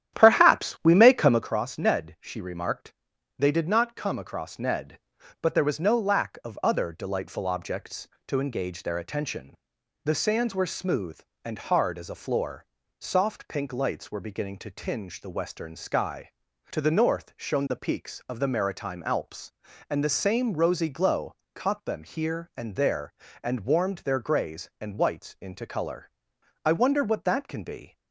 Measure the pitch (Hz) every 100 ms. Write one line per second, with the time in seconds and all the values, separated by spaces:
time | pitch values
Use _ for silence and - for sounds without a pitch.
0 | _ - 226 220 349 - - - 165 175
1 | 240 262 147 117 - 107 123 - 196 113
2 | 80 85 - 120 90 87 90 123 - _
3 | _ _ _ - 143 151 160 214 233 -
4 | 202 127 92 92 80 - 127 90 71 -
5 | _ _ - _ 165 165 147 139 185 240
6 | 196 196 110 - 120 101 208 165 87 85
7 | 98 95 95 - 92 90 - 95 - -
8 | - _ - 135 139 113 90 87 87 85
9 | 85 147 151 90 67 - _ _ _ _
10 | 147 156 - 220 240 190 185 - 185 135
11 | 90 - _ _ 117 110 - 175 98 85
12 | 87 92 - 120 78 67 _ _ _ _
13 | - 185 208 - - 147 139 127 131 80
14 | - 104 101 101 98 98 107 - - 127
15 | 95 - 98 92 87 - 82 80 - 131
16 | 92 69 73 _ _ _ _ - 147 170
17 | 226 92 - _ - 143 143 123 - 107
18 | - - - 117 135 120 98 95 101 90
19 | 85 117 - - - _ - - - 143
20 | 147 - 202 233 254 151 170 170 160 139
21 | 180 92 73 - _ - 190 208 - 78
22 | 78 - 156 165 170 - 117 95 139 80
23 | 73 _ - - 120 127 98 160 185 190
24 | - 135 - 147 85 80 - _ 107 101
25 | 156 85 - - 98 90 117 113 85 58
26 | - _ _ _ _ _ 156 170 262 285
27 | 214 208 - 233 - 117 82 67 - _
28 | _